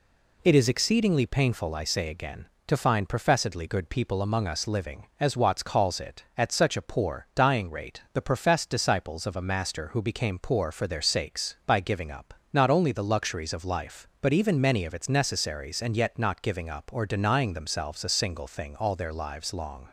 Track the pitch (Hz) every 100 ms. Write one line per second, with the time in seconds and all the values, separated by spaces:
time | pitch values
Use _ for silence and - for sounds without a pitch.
0 | _ _ _ _ - 147 120 - - 226
1 | 214 160 117 - 131 113 80 78 80 -
2 | 80 78 73 67 - _ - 147 135 110
3 | 98 117 - 131 104 87 82 101 85 -
4 | 117 95 101 113 95 80 - 104 82 67
5 | - _ 147 123 107 92 - 117 95 -
6 | - - _ - 120 - 160 - - -
7 | 90 65 - - 131 127 90 76 - -
8 | _ 139 - 127 - 165 - 123 - 98
9 | - 80 107 92 92 95 92 - 78 117
10 | 104 - 113 92 - 120 80 - 101 80
11 | - - - - - - - 107 90 95
12 | 78 71 - - _ 147 131 160 165 110
13 | 101 107 - 87 80 87 92 87 73 -
14 | - _ 139 156 220 151 135 117 85 85
15 | - 139 131 101 - 73 71 - 117 110
16 | 113 - 110 90 - 90 82 73 - 117
17 | 107 101 104 131 120 82 76 - 76 -
18 | 92 - 104 73 67 - 73 73 110 92
19 | 82 80 76 73 - 90 76 69 64